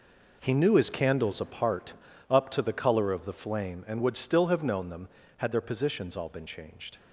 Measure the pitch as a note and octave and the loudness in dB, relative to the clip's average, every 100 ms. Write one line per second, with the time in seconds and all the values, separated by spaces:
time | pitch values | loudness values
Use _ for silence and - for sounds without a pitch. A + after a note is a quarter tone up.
0 | _ - _ _ - C3 F3+ G3 A#2+ - | _ -20 _ _ 0 4 6 6 4 2
1 | C3+ C3+ A2 F#2+ F#2+ - A#2+ F2+ - - | 2 4 0 -2 -8 -2 -2 -2 -8 -20
2 | - - - C3 C3 - A2+ G2+ C3 A2+ | -20 -20 4 4 4 -2 -2 2 2 4
3 | G2+ F#2 F2+ - G#2+ G#2+ F#2+ F2+ G2 A2 | 2 -2 -4 -10 -6 -4 -4 -8 -8 -2
4 | B2 A#2+ - E3 F3 F3 D3 F#2+ F2 E2+ | -2 -2 0 2 2 0 0 -2 -4 -10
5 | F#2+ - - - A#2+ A2+ - A2 C#3+ - | -14 -18 -20 -6 -2 -2 -2 -4 -4 -4
6 | F2+ F#2 D#2+ E2+ D#2+ - D2+ - - - | -8 -8 -10 -10 -14 -14 -16 -16 -18 -18
7 | _ | _